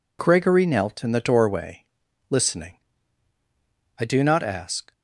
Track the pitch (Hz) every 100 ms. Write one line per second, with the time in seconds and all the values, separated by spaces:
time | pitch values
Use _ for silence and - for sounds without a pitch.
0 | _ _ - 180 185 185 180 123 104 -
1 | 120 117 - 120 107 95 85 87 _ _
2 | _ _ _ 135 - 87 80 _ _ _
3 | _ _ _ _ _ _ _ _ _ -
4 | 113 131 143 160 107 92 87 - _ _